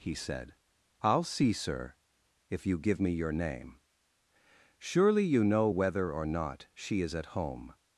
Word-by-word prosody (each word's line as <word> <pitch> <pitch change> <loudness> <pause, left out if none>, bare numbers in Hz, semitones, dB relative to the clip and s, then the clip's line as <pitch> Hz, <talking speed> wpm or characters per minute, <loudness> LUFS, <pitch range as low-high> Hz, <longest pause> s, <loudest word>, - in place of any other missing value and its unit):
he - - -5
said. 65 -1 -7 0.5
"I'll 110 +10 +5
see 140 -8 +2
sir, 65 -8 -5 0.6
if - - -6
you 95 -3 0
give 100 +5 0
me 95 -2 +2
your 85 -2 -2
name." 75 -5 -5 1.0
"Surely 205 +4 +5
you 135 - +4
know 110 +1 +4
whether 95 -2 +1
or 80 0 -4
not 75 -3 -4
she 105 -4 -3
is 85 -1 -3
at 80 -2 -7
home?" 65 -9 -6
90 Hz, 160 wpm, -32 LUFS, 80-105 Hz, 1.0 s, I'll